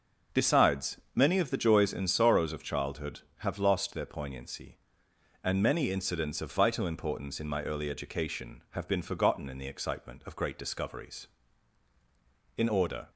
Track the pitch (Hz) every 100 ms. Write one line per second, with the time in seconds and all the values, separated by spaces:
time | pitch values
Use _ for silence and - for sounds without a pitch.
0 | _ _ _ 131 - 143 95 71 - -
1 | _ - 143 190 151 131 117 107 101 -
2 | 92 - 117 101 80 76 - 73 69 71
3 | 73 67 _ _ 104 92 98 95 - 82
4 | 73 73 71 65 62 - 67 - _ _
5 | _ _ _ _ 95 95 110 165 120 95
6 | - 82 76 71 76 - 107 117 92 80
7 | 80 73 71 - 76 73 73 76 73 71
8 | - 87 80 - 57 58 _ - - 92
9 | - 90 107 - 69 65 67 69 - 69
10 | - 65 - - 80 67 69 - 73 60
11 | - - - _ _ _ _ _ _ _
12 | _ _ _ _ _ - 113 101 87 64
13 | -